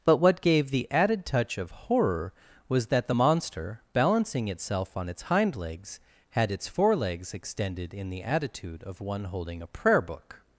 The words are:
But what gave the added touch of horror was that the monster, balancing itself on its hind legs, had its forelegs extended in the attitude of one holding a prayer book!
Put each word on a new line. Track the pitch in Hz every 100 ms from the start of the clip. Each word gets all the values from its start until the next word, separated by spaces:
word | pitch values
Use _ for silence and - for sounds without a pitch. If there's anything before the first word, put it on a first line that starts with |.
But | - 147
what | 175 180
gave | 175 156 139
the | 135 -
added | 147 202 220
touch | - 127 117 -
of | 87
horror | - - 247 143 85 87 _ - - _
was | 131 110
that | 127 -
the |
monster, | 120 131 165 - - 85 110 _
balancing | 123 147 220 214 131 107
itself | 90 - 95 95 95
on | 90
its | 90
hind | - 185 214
legs, | 120 82 85 98 - _ _ _
had | 120 110
its | 98 -
forelegs | - 208 196 101 87 90
extended | 98 - - 98 90 87
in | 101 95
the | 92
attitude | 113 160 147 - 90 82
of | - 92
one | 98 101
holding | 98 92 85 85
a | 82
prayer | - 220 196
book! | 87 78 _ - _